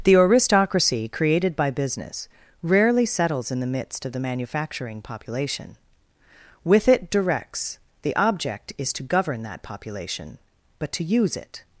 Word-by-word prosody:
The 190 Hz, 0 st, +8 dB
aristocracy 185 Hz, -, +5 dB
created 160 Hz, +7 st, +1 dB
by 145 Hz, -2 st, +1 dB
business 135 Hz, -1 st, -5 dB, 0.4 s
rarely 220 Hz, +8 st, +5 dB
settles 170 Hz, -, -1 dB
in 130 Hz, -, -3 dB
the 125 Hz, -, -3 dB
midst 130 Hz, +2 st, -6 dB
of 130 Hz, -, -7 dB
the 130 Hz, -, -5 dB
manufacturing 125 Hz, -2 st, -5 dB
population 115 Hz, +4 st, -7 dB, 0.9 s
with 205 Hz, +6 st, +5 dB
it 250 Hz, -9 st, +5 dB
directs; 195 Hz, -2 st, -2 dB, 0.2 s
the -, -, -2 dB
object 220 Hz, -7 st, -1 dB
is 140 Hz, -1 st, -2 dB
to -, -, -7 dB
govern 145 Hz, -5 st, -1 dB
that 110 Hz, -5 st, -11 dB
population, -, -, -9 dB, 0.4 s
but 150 Hz, -, -6 dB
to 175 Hz, -, -2 dB
use 205 Hz, +1 st, +1 dB
it. -, -, -13 dB
155 Hz, 140 wpm, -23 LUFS, 130-190 Hz, 0.9 s, The